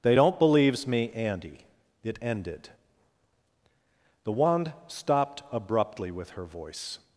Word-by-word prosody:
They 120 0 +5
don't 160 +9 +6
believes 140 -4 +5
me, 120 -2 0
Andy..." 110 -5 -6 0.4
It 110 -1 -7
ended. 105 -7 -6 1.5
The 105 - -3
wand 160 +6 +2
stopped 140 -1 -1
abruptly 105 -4 -2
with 90 0 -11
her 90 -3 -11
voice. 85 0 -10
115 Hz, 115 wpm, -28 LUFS, 105-140 Hz, 1.5 s, don't